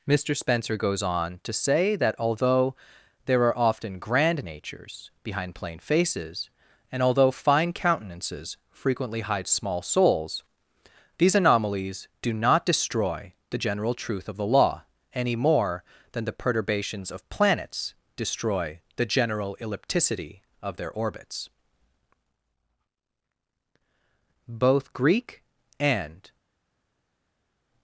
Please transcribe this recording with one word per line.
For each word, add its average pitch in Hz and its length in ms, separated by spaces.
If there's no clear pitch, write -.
Mister 143 260
Spencer 117 440
goes 98 260
on 87 400
to 117 100
say 175 420
that 131 220
although 127 580
there 127 180
are 120 140
often 113 420
grand 143 440
natures - 720
behind 92 320
plain 82 240
faces, 104 720
and 131 120
although 131 280
fine 156 420
countenances 95 840
frequently 120 500
hide 101 260
small 95 340
souls," 98 640
these 180 180
anomalies 107 720
do 117 120
not 120 320
destroy 90 680
the 123 80
general 107 360
truth 101 360
of 98 80
the 104 80
law 107 380
any 123 220
more 113 480
than 117 100
the 104 100
perturbations 104 800
of - 180
planets - 640
destroy 92 640
the 123 100
general 107 540
ellipticity 107 800
of 98 160
their 87 140
orbits." - 580
Both 127 460
Greek 165 500
and 92 540